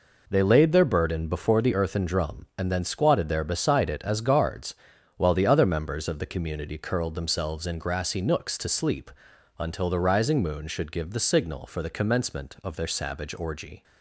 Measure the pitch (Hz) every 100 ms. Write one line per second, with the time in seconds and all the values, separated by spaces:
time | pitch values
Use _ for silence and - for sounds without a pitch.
0 | _ _ _ 98 95 120 160 175 156 87
1 | 82 80 80 85 - 113 123 98 95 101
2 | 90 92 85 - - - 92 90 87 -
3 | 151 127 78 80 78 87 - 143 78 73
4 | - 110 117 143 78 - - - - _
5 | _ _ 90 87 98 147 113 80 76 73
6 | 76 76 92 95 80 76 73 80 - 92
7 | 82 80 87 - 78 78 87 82 87 90
8 | 87 95 104 170 - - 143 - 160 69
9 | - - - - _ - 85 85 90 87
10 | 92 101 117 156 82 73 78 - 82 87
11 | 80 107 - 170 85 71 - - 80 -
12 | 107 123 - 76 71 - 95 80 82 -
13 | 71 69 76 - 82 78 - - _ _